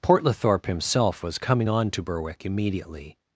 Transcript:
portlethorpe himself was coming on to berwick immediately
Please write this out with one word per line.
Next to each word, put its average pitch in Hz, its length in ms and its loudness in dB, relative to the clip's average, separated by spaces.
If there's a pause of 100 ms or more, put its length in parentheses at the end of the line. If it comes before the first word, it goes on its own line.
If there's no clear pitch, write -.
portlethorpe 135 640 4
himself 98 560 0
was 85 160 -6
coming 117 320 0
on 110 240 0
to 95 100 -4
berwick 82 460 -6
immediately 95 720 -4 (180)